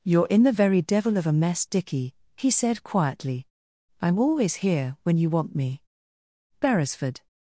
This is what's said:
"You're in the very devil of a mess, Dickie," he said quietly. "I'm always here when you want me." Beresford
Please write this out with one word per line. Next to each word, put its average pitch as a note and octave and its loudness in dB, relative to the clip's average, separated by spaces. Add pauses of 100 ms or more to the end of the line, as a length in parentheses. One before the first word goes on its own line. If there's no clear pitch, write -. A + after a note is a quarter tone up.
"You're E3+ 2
in G#3 4
the C4 6
very G3 2
devil G#3 0
of E3 -2
a D3+ 2
mess, E3+ 0
Dickie," C3+ -4 (220)
he C4+ 0
said A#3 -2
quietly. C3+ -2 (560)
"I'm F3 0
always C4 0
here C#3 -2
when E3+ 2
you E3 2
want D#3+ -2
me." C3+ -4 (800)
Beresford D3 -2 (240)